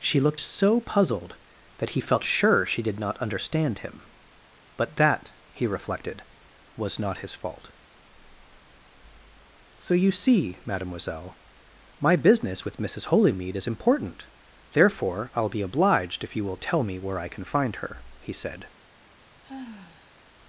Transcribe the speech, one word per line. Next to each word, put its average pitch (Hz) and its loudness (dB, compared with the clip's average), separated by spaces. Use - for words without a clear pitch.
She - 2
looked 147 2
so 220 2
puzzled 147 0
that 117 -4
he 135 0
felt 120 0
sure 147 4
she - -4
did 107 -2
not 104 -2
understand 113 -2
him. - -12
But 117 -4
that, 147 2
he 120 -2
reflected, - -6
was 104 -4
not 101 -4
his - -10
fault. - -10
"So - 0
you 185 4
see, 160 2
mademoiselle, 90 -6
my 156 4
business 127 4
with - -6
Missus 104 -4
Holymead 98 2
is 98 -2
important, 147 0
therefore 104 2
I'll 110 0
be 104 -2
obliged 107 2
if - -14
you 110 0
will 95 -4
tell - 0
me 95 -4
where 95 -4
I 85 -6
can 95 -10
find 135 -2
her," - -10
he - -8
said. - -8